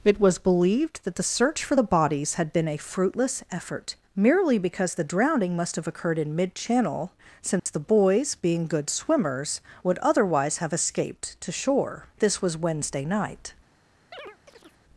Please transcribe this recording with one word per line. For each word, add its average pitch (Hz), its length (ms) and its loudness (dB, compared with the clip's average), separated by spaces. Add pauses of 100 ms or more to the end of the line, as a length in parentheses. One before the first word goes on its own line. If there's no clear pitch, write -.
It 208 160 4
was 196 200 4
believed 190 640 2
that 185 120 -8
the 190 80 -4
search - 400 0
for - 120 -2
the 262 100 4
bodies 151 520 0
had 160 180 -2
been 160 160 0
a 151 80 -4
fruitless - 760 -2
effort - 440 -10 (200)
merely 262 440 4
because 180 360 -2
the 170 100 -2
drowning 190 500 0
must 170 220 -4
have 160 100 -6
occurred 165 320 -2
in 151 160 -4
mid 185 180 -2
channel, 180 600 -2 (280)
since - 300 -2
the - 80 -6
boys, 202 640 4
being 170 260 2
good 151 220 -2
swimmers, 151 720 -2 (240)
would 180 140 2
otherwise 180 580 2
have 156 160 -4
escaped - 680 -4
to - 140 -10
shore. 202 540 -2 (140)
This 208 220 0
was 165 160 -2
Wednesday 156 480 -4
night. 180 500 -4 (1400)